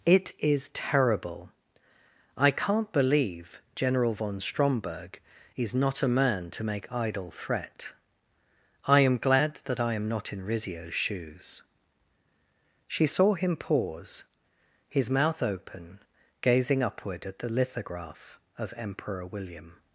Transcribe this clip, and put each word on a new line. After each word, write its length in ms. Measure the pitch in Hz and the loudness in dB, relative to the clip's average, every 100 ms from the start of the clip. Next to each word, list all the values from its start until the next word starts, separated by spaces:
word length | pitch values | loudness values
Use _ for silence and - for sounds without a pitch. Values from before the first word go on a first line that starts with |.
"It 280 | - 185 190 - | 6 4 4 -2
is 300 | 156 143 - | 0 2 -2
terrible. 800 | - - 143 127 104 87 85 92 _ _ _ _ _ _ _ _ | -8 2 4 4 2 -2 -10 -14 _ _ _ _ _ _ _ _
I 140 | - 139 | 4 4
can't 420 | 139 - 214 214 | 4 0 0 2
believe" 680 | 151 131 147 113 85 87 - _ | 2 4 2 2 -4 -14 -20 _
"General 380 | - 131 131 120 | -2 0 2 0
von 280 | 107 104 98 | 0 -4 -4
Stromberg 800 | - - 143 123 92 82 92 - _ - - - | -6 0 2 2 -2 -8 -10 -16 _ -20 -12 -4
is 180 | 113 | -2
not 300 | 127 135 - | 2 2 2
a 40 | 131 | 2
man 440 | 123 135 98 87 | 4 2 2 -4
to 120 | - | -6
make 280 | 110 104 - | -4 -4 -4
idle 400 | 123 113 101 90 | -4 -2 -4 -8
threat. 560 | - - 113 - - - - _ _ _ _ _ _ _ _ | -12 -4 -4 -4 -14 -18 -18 _ _ _ _ _ _ _ _
I 160 | - 139 | 4 6
am 160 | 135 127 | 6 4
glad 440 | 135 131 151 147 | 4 4 2 -4
that 160 | - 120 | -6 -2
I 140 | 120 | 0
am 140 | 110 107 | 0 -2
not 260 | 110 - | -4 -4
in 100 | 98 | -8
Rizzio's 500 | 95 113 101 82 85 | -2 -2 -4 -8 -6
shoes." 680 | - - 95 80 82 - - _ _ _ _ _ _ _ _ _ _ _ _ _ | -4 -4 -4 -8 -14 -16 -16 _ _ _ _ _ _ _ _ _ _ _ _ _
She 180 | - 156 | 0 0
saw 280 | - 196 | 4 2
him 220 | 180 180 170 | 4 -2 -2
pause, 680 | - 147 92 82 95 - - _ _ _ _ _ _ | 0 0 0 -6 -10 -12 -14 _ _ _ _ _ _
his 220 | 143 117 | -2 2
mouth 320 | 131 151 156 | 2 2 0
open, 580 | 113 95 - 92 85 95 _ _ _ _ | -2 -2 -8 -14 -14 -18 _ _ _ _
gazing 400 | 127 127 123 135 | 2 2 4 0
upward 440 | 117 - 104 87 98 | 0 -4 -8 -8 -10
at 140 | - | -8
the 100 | 120 | -4
lithograph 880 | 113 127 - - 87 82 - - - _ - | 0 0 -2 -8 -8 -10 -14 -20 -20 _ -10
of 160 | 107 - | -8 -6
Emperor 500 | 110 95 - 92 92 | -8 -8 -6 -6 -6
William. 520 | 101 92 82 82 82 _ | -8 -8 -12 -16 -20 _